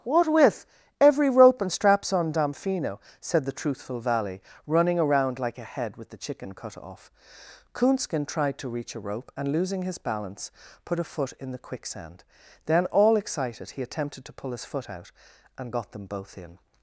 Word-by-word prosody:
"What 330 +7 +4
with? 315 0 +5 0.3
Every 290 0 +7
rope 255 -2 +9
and 190 -2 -1
strap's 200 +3 +4
on 170 -4 +1
Damfino," 155 - -2 0.2
said 160 -5 0
the 135 - -3
truthful 135 -3 -5
valley, 110 -6 -2 0.2
running 170 +3 +3
around 140 -5 +2
like 120 -2 -4
a - - -11
head - - -7
with - - -14
the - - -15
chicken 95 - -9
cut - - -12
off. - - -16 0.6
Coonskin 250 - +1
tried 145 -2 -2
to 130 - -7
reach 120 0 -7
a - - -7
rope 105 +4 -8
and, 140 0 -3
losing 185 +4 -1
his 185 -1 -5
balance, 105 -2 -6 0.3
put 175 0 -2
a - - 0
foot 140 -5 -5
in 135 -1 -9
the 125 - -7
quicksand. 85 -7 -11 0.4
Then, 165 +3 +3
all 215 +2 +5
excited, 135 - -4
he 135 - -8
attempted 140 +1 -6
to - - -14
pull 135 - -9
his 120 - -8
foot - - -7
out, - - -12 0.5
and 125 -2 -9
got 120 -3 -5
them 105 -2 -12
both 100 0 -10
in. 90 0 -15
145 Hz, 190 wpm, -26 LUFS, 120-185 Hz, 0.6 s, rope